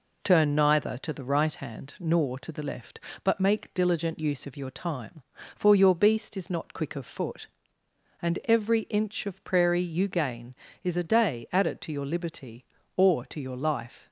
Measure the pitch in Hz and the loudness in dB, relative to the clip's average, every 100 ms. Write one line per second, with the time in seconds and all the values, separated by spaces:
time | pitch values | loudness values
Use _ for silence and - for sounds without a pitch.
0 | _ _ - 175 151 147 147 151 131 117 | _ _ 4 4 4 2 4 2 0 -6
1 | - 147 127 143 156 - 131 113 131 - | -6 -8 0 0 0 -4 -10 -10 -12 -6
2 | 170 170 139 131 - 147 147 127 - - | 0 0 0 -4 -8 -6 -6 -8 -12 -18
3 | - - - - 190 208 - - 180 165 | -16 -2 -2 2 0 0 -4 -2 0 2
4 | 165 160 156 139 139 139 131 - 175 135 | -2 -2 -4 -4 -8 -8 -10 -6 -6 -6
5 | 107 - _ - - - 208 208 190 170 | -8 -16 _ -20 -20 2 4 8 6 6
6 | 208 220 - 196 - 175 - - 151 147 | 4 2 -4 -10 -4 -6 -6 -4 -4 -4
7 | - - 151 - - _ _ _ _ _ | -8 -6 -6 -6 -16 _ _ _ _ _
8 | _ _ 170 170 - 226 208 226 - 208 | _ _ -2 -2 2 2 4 0 2 -2
9 | 214 - 196 - - 180 175 175 180 160 | -2 -4 -8 -10 0 2 4 2 0 0
10 | 196 175 139 117 120 - - - 180 170 | 0 0 -2 -4 -12 -16 -20 -6 -2 -2
11 | 165 226 202 120 120 180 180 123 - 143 | 2 2 2 -2 -2 0 0 -4 -6 -6
12 | 139 170 165 - 127 117 _ _ _ - | -2 -4 -4 -8 -14 -14 _ _ _ 2
13 | 190 139 127 156 131 127 156 131 117 - | 4 4 -2 -8 -6 -2 -2 -2 -6 -18
14 | - | -20